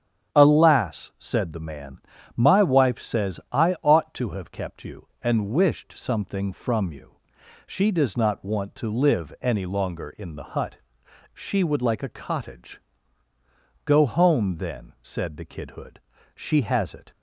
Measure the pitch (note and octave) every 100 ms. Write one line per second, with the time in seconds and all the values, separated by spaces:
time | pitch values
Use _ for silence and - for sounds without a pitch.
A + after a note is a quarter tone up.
0 | _ _ _ D3 D3 D3+ D#3+ C3+ F2+ -
1 | - _ - A#2 F2 D#2 D#2 D2 C#2 C2
2 | _ - - - B2+ G3 F3+ C3 C3 B2
3 | - A#2 G2 F2+ _ B2+ E3+ F3+ D3+ D#3
4 | - - A#2 F#2 F2 - E2 - E2 C#2
5 | _ _ A#2+ A#2 G2+ C3 F#3 G2+ - -
6 | - A2 G2 G2 G2 - - A2+ F#2 C#2
7 | - _ _ _ - - _ - G#3 F3
8 | C3 - A2 G#2 G2 G#2+ G2 - A2 A2+
9 | C#3+ G2+ D#2 D2+ B2+ G#2+ F2+ G2 F#2+ E2
10 | D2+ - F#2 D2 - D3 B2+ - _ _
11 | _ - _ - - G3 E3+ C#3+ A#2+ A2
12 | C3+ - - D#3 - F2+ - - _ _
13 | _ _ _ _ _ _ _ _ - D3
14 | C#3 D3+ F3+ C#3+ G2 E2+ F2+ B1+ A#1 _
15 | - - F2 D2+ E2 - D#2+ - D2 -
16 | _ _ _ _ - D3+ G#2+ B2+ D2+ -
17 | - _